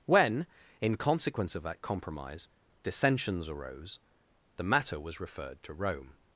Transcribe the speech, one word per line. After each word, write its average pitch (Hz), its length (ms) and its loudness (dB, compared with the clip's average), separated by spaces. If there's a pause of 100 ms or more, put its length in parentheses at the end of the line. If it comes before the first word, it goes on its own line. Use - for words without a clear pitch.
When, 156 400 6 (360)
in 110 160 2
consequence 143 580 0
of 85 80 -6
that 82 180 -6
compromise, 78 680 -6 (360)
dissensions 95 680 0
arose, 71 500 -10 (580)
the - 60 -4
matter 110 360 0
was 78 200 -10
referred 73 440 -10
to - 100 -14
Rome. 76 420 -4 (200)